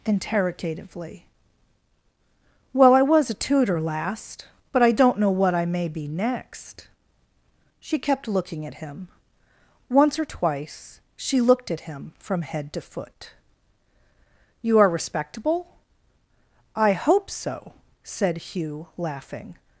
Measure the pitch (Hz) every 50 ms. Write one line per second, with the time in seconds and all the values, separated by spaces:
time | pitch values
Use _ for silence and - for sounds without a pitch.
0 | _ 220 208 196 - - 220 214 185 180 175 - - 165 160 160 - 185 - 180
1 | 170 156 - 170 _ _ _ _ _ _ _ _ _ _ _ _ _ _ _ _
2 | _ _ _ _ _ _ _ _ _ _ _ _ _ _ - 254 269 254 254 262
3 | 277 269 320 311 277 - 208 _ - - 277 277 254 202 175 160 160 160 156 156
4 | 160 175 220 - - - - - - - _ _ _ _ - 247 240 233 226 226
5 | 262 247 - 196 208 202 190 185 190 185 175 175 175 170 175 180 175 165 151 160
6 | 147 147 151 170 202 247 254 170 - _ - - - - - - - _ _ _
7 | _ _ _ _ _ _ _ _ _ _ _ _ _ _ _ _ - - 311 262
8 | - 294 277 262 - 226 202 190 180 - - 156 151 147 135 - 160 147 143 160
9 | 185 - _ _ _ _ _ _ _ _ _ _ _ _ _ _ _ _ 240 277
10 | 294 302 - - 311 - - - - 165 143 139 151 - - - - - - _
11 | _ _ _ - - - 277 254 240 240 254 247 - - 175 156 - - 147 139
12 | 143 160 _ _ - - 196 175 156 - - 156 147 147 - 170 - - - -
13 | - - _ _ - - - _ _ _ _ _ _ _ _ _ _ _ _ _
14 | _ _ _ _ _ _ _ _ _ _ _ _ - 226 226 214 208 185 170 160
15 | - - - 165 151 _ - 226 - 302 330 349 349 _ _ _ _ _ _ _
16 | _ _ _ _ _ _ _ _ _ _ _ _ _ _ _ 220 220 208 190 165
17 | - 294 - - - - - - - 143 120 - - - - - _ _ _ _
18 | _ - - - 202 180 165 170 - - - 190 160 151 147 151 165 _ _ -
19 | 170 160 143 139 - _ 143 113 - - 170 _ _ _ _ _